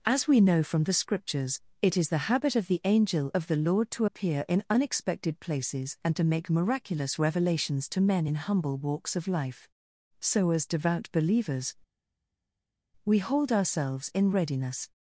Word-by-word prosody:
As 260 +6 +2
we 275 -7 +7
know 175 -5 +6
from 155 0 0
the 190 0 +2
scriptures, 145 -10 -1 0.2
it 190 -2 +4
is 170 -4 +1
the 155 -4 -1
habit 260 +3 +1
of 230 -5 +2
the 180 -2 -1
Angel 190 -8 +2
of 180 -3 -1
the 160 -3 0
Lord 185 +9 +1
to 225 - 0
appear 180 -8 -1
in 180 +3 +1
unexpected 190 - 0
places 135 -3 -4
and 165 -1 +1
to 170 - +1
make 160 +2 0
miraculous 170 - -1
revelations 155 -3 0
to 190 - 0
men 190 -5 +2
in 150 0 -1
humble 155 -3 -1
walks 145 +5 -4
of 175 +1 -4
life; 140 -9 -4 0.5
so, 190 -6 +2
as 165 -2 +1
devout 170 +1 -2
believers, 160 - 0 1.3
we 210 0 +4
hold 275 +6 0
ourselves 150 -10 0
in 195 0 +3
readiness. 135 -9 -2
170 Hz, 165 wpm, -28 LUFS, 150-200 Hz, 1.3 s, we